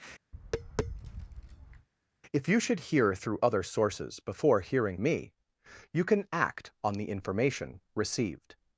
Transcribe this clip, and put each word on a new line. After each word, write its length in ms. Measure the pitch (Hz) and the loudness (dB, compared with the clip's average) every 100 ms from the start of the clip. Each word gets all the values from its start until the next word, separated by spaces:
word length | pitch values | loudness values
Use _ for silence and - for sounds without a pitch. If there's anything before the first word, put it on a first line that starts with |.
| - - _ - - 466 - - - - - - - - - - - - _ _ _ _ - | -18 -20 _ -20 -8 -8 -4 -4 -4 -8 -10 -12 -12 -14 -16 -20 -20 -20 _ _ _ _ -4
If 160 | 143 147 | -2 2
you 100 | 226 | 2
should 300 | - 214 - | 2 -2 2
hear 260 | 151 107 | 4 4
through 240 | 92 117 104 | 2 -4 2
other 200 | 120 104 | 4 2
sources 580 | 92 - 104 - 67 - | 0 2 2 0 -10 -8
before 420 | - 95 151 107 | -10 2 4 4
hearing 360 | 92 131 107 90 | 4 0 0 0
me, 320 | 131 123 - _ _ _ - - - | 0 0 -4 _ _ _ -20 -20 -4
you 140 | 156 | -2
can 240 | 180 202 196 | 2 2 2
act 400 | 170 101 - - _ | 0 0 -2 -18 _
on 80 | 107 | -2
the 160 | 101 107 | -2 -4
information 720 | 101 95 98 135 - 69 - _ | -4 -2 2 2 0 -10 -10 _
received. 640 | - 104 - 107 69 _ - _ | -4 -2 0 -2 -4 _ -20 _